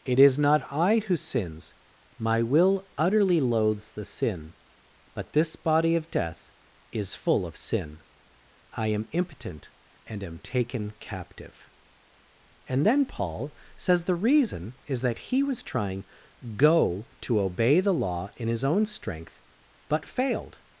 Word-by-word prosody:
It 125 -1 0
is 140 0 +8
not 150 -1 +4
I 175 +10 +3
who 205 -4 0
sins; 90 - -3 0.4
my 115 0 +1
will 185 +11 +3
utterly 180 +2 +4
loathes 110 -5 +1
the 105 - -7
sin, 85 -5 -3 0.6
but - - -8
this 155 +1 +3
body 165 +1 +2
of 165 -1 -2
death 80 0 -4 0.4
is 105 -4 -2
full - - +1
of - - -9
sin. 75 0 -3 0.7
I 110 - -2
am 105 0 -1
impotent 150 - -5 0.4
and 105 -2 -7
am 85 -3 -9
taken 120 -4 -3
captive. 95 -5 -11 1.0
And 130 +2 +1
then 275 +6 +5
Paul 110 - -5 0.2
says 175 -2 +2
the 180 - +2
reason 210 - +2
is 130 -4 -2
that 125 -3 0
he 260 +2 +3
was 275 -4 -1
trying" 95 -6 -4 0.5
go 135 - +4
to 115 -4 +1
obey 115 - +3
the 195 +1 +2
law 95 - -2
in 115 - -4
his 115 +2 -1
own 175 +11 +3
strength 80 - -7 0.5
but 155 +1 -1
failed. 255 +1 -3
130 Hz, 145 wpm, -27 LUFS, 105-170 Hz, 1.0 s, is